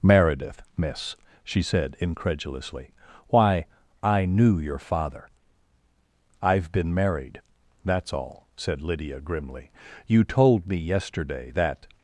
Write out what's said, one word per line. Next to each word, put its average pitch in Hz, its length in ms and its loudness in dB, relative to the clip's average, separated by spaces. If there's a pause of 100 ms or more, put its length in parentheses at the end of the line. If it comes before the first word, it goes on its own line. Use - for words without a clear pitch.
"Meredith, 82 600 4 (120)
miss?" - 400 -6 (280)
she - 180 -2
said 78 380 -2
incredulously. 73 880 -6 (380)
"Why 104 400 4 (340)
I 104 240 2
knew 101 320 4
your 73 220 -6
father" - 500 -6 (1120)
"I've 92 300 0
been 85 200 0
married, 87 480 -2 (460)
that's 92 260 -2
all," 67 440 -10
said 73 260 -6
Lydia 76 400 -6
grimly. 73 480 -8 (380)
"You 110 160 6
told 120 420 4
me 92 120 -4
yesterday 80 760 -6
that 76 360 -2 (180)